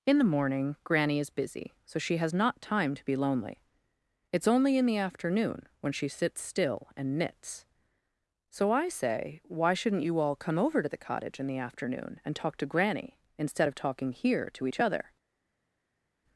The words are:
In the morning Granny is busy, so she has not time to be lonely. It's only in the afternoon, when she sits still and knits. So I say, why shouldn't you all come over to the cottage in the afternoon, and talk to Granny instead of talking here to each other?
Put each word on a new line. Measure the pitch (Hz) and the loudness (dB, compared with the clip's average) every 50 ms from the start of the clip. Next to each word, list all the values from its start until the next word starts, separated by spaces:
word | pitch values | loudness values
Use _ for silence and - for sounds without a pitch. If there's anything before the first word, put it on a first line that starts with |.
| _ | _
In | 262 277 | 4 6
the | 294 269 | 6 6
morning | 190 147 143 143 135 135 135 135 139 147 _ _ | 6 4 4 2 2 2 0 -2 -2 -4 _ _
Granny | - 165 156 151 147 147 147 | 2 4 4 4 4 2 0
is | 147 - | 0 -2
busy, | _ - - - - - - - _ _ _ | _ -4 -4 -4 -6 -10 -12 -12 _ _ _
so | - - 165 | -6 -6 -4
she | - - 175 | 0 0 0
has | 165 165 160 165 | 0 0 0 2
not | 185 214 247 - - | 2 2 2 0 -2
time | - - 208 214 170 135 143 | -4 -2 0 2 2 0 -2
to | - _ | -2 _
be | - 135 | -2 0
lonely. | 135 139 139 135 123 101 - - _ _ _ _ _ _ _ _ _ _ _ _ _ _ _ | 0 2 2 0 0 -2 -6 -10 _ _ _ _ _ _ _ _ _ _ _ _ _ _ _
It's | - 170 - | -2 2 4
only | 214 233 254 269 277 269 | 4 4 6 4 4 4
in | 262 254 | 4 4
the | 240 220 | 2 2
afternoon, | 208 196 185 - - - 170 180 220 226 139 - - - - _ _ | 2 0 -2 -4 -4 -2 0 2 2 0 0 -2 -6 -12 -18 _ _
when | - 143 139 | -4 -4 -2
she | - 147 | -2 -4
sits | 143 - - 170 170 _ - | -4 -2 -2 -2 -2 _ -6
still | - - - 196 180 139 110 - - - - | -12 -4 -2 0 0 0 0 -4 -8 -14 -10
and | - 135 135 135 156 | -6 -4 -2 0 0
knits. | 170 - - _ - - - - - _ _ _ _ _ _ _ _ _ _ _ _ _ _ _ _ _ | -2 -2 -4 _ -16 -16 -16 -16 -18 _ _ _ _ _ _ _ _ _ _ _ _ _ _ _ _ _
So | - - 202 202 | -2 0 2 2
I | 226 269 330 370 | 4 2 0 -2
say, | - - - 120 110 - - - 151 160 _ | -4 -2 -2 -2 -2 -2 -4 -8 -12 -14 _
why | - 175 160 165 175 185 | -10 -2 2 2 2 2
shouldn't | - - 233 202 180 139 | 2 0 0 0 0 0
you | 170 165 160 | 0 2 2
all | 151 147 143 | 2 0 -2
come | _ - - 160 165 | _ -2 -2 0 2
over | 220 320 320 247 | 2 2 2 0
to | 151 143 | 0 0
the | - | -6
cottage | - - - 123 - - - - - | -8 -6 -6 -6 -4 -4 -8 -8 -6
in | 135 139 | -6 -4
the | 135 131 | -4 -4
afternoon, | 127 117 - - 143 123 127 64 - - - 160 _ | -6 -8 -8 -8 -6 -6 -6 -6 -8 -10 -14 -10 _
and | 151 151 | -8 -6
talk | - - 160 - - | -4 -4 -6 -4 -4
to | 151 | -6
Granny | 143 - 165 190 214 180 117 - - _ _ _ _ _ | -2 0 2 2 2 0 -4 -6 -10 _ _ _ _ _
instead | - 156 151 - - 165 | -6 -6 -4 0 0 0
of | 143 - | 0 0
talking | - - 139 131 - 135 131 | -2 -4 -4 -2 -2 -4 -6
here | 127 - - 247 240 156 101 - - | -4 -2 0 0 0 0 -2 -6 -8
to | - 131 | -4 -4
each | 131 131 - | -4 0 0
other? | 240 214 - - - - _ _ _ _ _ _ _ _ _ _ _ _ _ _ _ _ _ _ _ _ _ _ _ _ _ | 0 0 0 -4 -6 -10 _ _ _ _ _ _ _ _ _ _ _ _ _ _ _ _ _ _ _ _ _ _ _ _ _